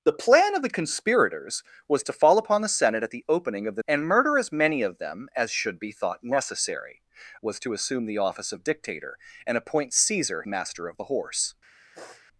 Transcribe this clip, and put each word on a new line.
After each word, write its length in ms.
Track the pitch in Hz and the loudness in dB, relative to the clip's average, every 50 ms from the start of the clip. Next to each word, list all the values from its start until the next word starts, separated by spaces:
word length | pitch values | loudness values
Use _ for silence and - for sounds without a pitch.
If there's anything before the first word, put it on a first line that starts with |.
| _ | _
The 100 | 156 - | 2 2
plan 420 | - - 233 254 320 381 415 392 | 2 6 6 8 8 8 4 2
of 80 | 359 | 0
the 80 | 269 240 | -2 -2
conspirators 920 | - 196 160 - - - _ 214 240 233 120 92 80 76 69 101 - - _ - - - _ - | -2 -2 -4 -4 -4 -4 _ 2 4 4 4 4 2 -6 -8 -8 -10 -10 _ -14 -20 -20 _ 0
was 140 | 147 127 - | 0 0 0
to 100 | - 131 | -4 2
fall 240 | - 151 156 185 | 6 6 8 8
upon 240 | 220 214 - 208 208 | 6 4 2 0 0
the 80 | 214 208 | 0 -2
senate 340 | - - 143 110 110 110 113 | 0 2 2 2 2 0 -4
at 80 | 110 | -4
the 140 | - 120 - | -8 -8 0
opening 400 | - 156 180 175 131 104 101 104 | 0 0 0 0 -4 -6 -4 -4
of 80 | 110 98 | -4 -4
the 80 | 110 - | -4 -2
and 180 | - 147 147 151 | 0 0 0 2
murder 320 | 165 190 240 277 302 294 | 2 2 2 2 2 0
as 140 | 277 226 - | 0 -2 -2
many 320 | 156 151 151 156 156 135 110 | 0 2 2 2 2 0 -2
of 160 | 95 87 _ | -2 -2 _
them 280 | 85 76 80 98 131 139 _ | -10 -10 -8 -10 -14 -8 _
as 160 | 131 117 110 | -4 -4 -2
should 300 | - - - 113 92 85 | -4 -4 -4 -4 -6 -6
be 100 | 110 107 | -12 -12
thought 320 | 104 - 104 90 92 - | -8 -4 -4 -4 -4 -4
necessary; 800 | - 120 135 135 - - 95 - - - 85 67 - - - _ _ _ _ - - - - - | -4 -2 -2 -2 -2 -2 -6 -6 -4 -4 -4 -8 -10 -14 -20 _ _ _ _ -20 -20 -20 -20 -6
was 160 | - 110 101 | -6 -6 -6
to 160 | - - 127 107 | -4 -6 -6 -4
assume 320 | 98 - - 139 127 117 | -4 -4 -4 -4 -4 -4
the 140 | 107 104 104 | -2 -2 0
office 320 | 98 92 87 - 101 - | 0 0 -2 -4 -10 -10
of 100 | 107 87 | -10 -6
dictator, 560 | _ 151 156 - - - 90 76 - 67 - _ - - - - - | _ -4 -4 -2 -6 -10 -10 -10 -10 -14 -16 _ -20 -20 -20 -10 -6
and 100 | - 120 | -2 -2
appoint 360 | 117 - - - 151 147 123 - | -2 -2 0 -2 -2 -2 2 2
Caesar 500 | - - - 214 190 139 - 92 80 - | 2 2 2 2 0 0 -2 -4 -6 -6
master 420 | 101 101 95 90 - - - 87 | -4 -4 -4 -4 -6 -8 -8 -10
of 80 | 85 82 | -10 -8
the 80 | - 101 | -10 -6
horse. 500 | - 139 113 - - - - - - - _ _ _ _ _ _ _ _ - - - - - _ _ _ | -2 -2 -2 -2 -4 -4 -4 -4 -4 -6 _ _ _ _ _ _ _ _ -20 -20 -20 -20 -20 _ _ _